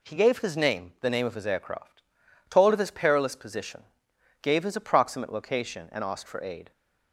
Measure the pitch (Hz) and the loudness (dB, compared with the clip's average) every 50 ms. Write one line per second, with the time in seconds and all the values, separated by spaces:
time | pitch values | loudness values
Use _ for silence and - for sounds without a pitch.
0 | _ - 156 165 202 240 247 - - 196 147 160 151 139 110 87 87 87 _ _ | _ -10 0 4 4 4 4 2 -4 -4 0 2 2 2 2 0 -8 -16 _ _
1 | - 123 120 120 123 117 104 110 95 104 95 87 - - - - - _ _ _ | -2 0 0 0 0 -2 -4 -4 -2 -2 -2 -2 -4 -6 -10 -10 -10 _ _ _
2 | _ _ _ _ _ _ _ _ _ _ - 185 190 214 214 202 202 - - - | _ _ _ _ _ _ _ _ _ _ 6 6 6 6 4 2 -2 -6 -4 0
3 | - 156 147 143 139 127 - - - 113 - 107 95 - - - - _ _ _ | 2 2 4 4 2 -2 -6 -10 -14 -8 -8 -8 -8 -8 -14 -16 -20 _ _ _
4 | _ _ _ _ _ _ _ _ - 143 147 165 165 202 190 220 _ - - 143 | _ _ _ _ _ _ _ _ 0 0 0 2 0 -2 -6 -6 _ 4 4 4
5 | 123 - - 135 117 - - 107 - - 139 123 117 - - 92 82 85 - 107 | 4 2 -2 -10 -8 -8 -8 -10 -6 -4 -4 -4 -4 -6 -10 -12 -14 -12 -8 -6
6 | 107 95 98 - - - - - - 92 87 82 85 - _ _ _ _ _ _ | -4 -4 -6 -6 -8 -12 -10 -8 -8 -8 -10 -10 -14 -20 _ _ _ _ _ _
7 | _ _ | _ _